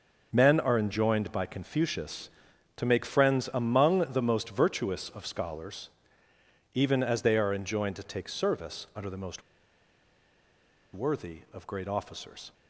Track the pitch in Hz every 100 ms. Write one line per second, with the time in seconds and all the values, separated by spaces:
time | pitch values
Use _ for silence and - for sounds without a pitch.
0 | _ _ _ 120 135 156 135 120 104 104
1 | 110 110 101 101 92 98 87 147 160 -
2 | 78 - - _ _ _ _ - 123 120
3 | - 143 135 135 - 127 117 127 151 185
4 | 147 131 120 113 - 101 175 - 107 87
5 | - 104 - - 85 78 87 - - _
6 | _ _ _ _ _ _ _ 127 135 135
7 | 123 117 117 110 104 98 95 107 101 92
8 | - 98 - - 202 170 80 - - 107
9 | 98 95 95 - _ _ _ _ _ _
10 | _ _ _ _ _ _ _ _ _ 95
11 | 135 151 87 82 - 98 - 98 95 101
12 | - 92 - - - _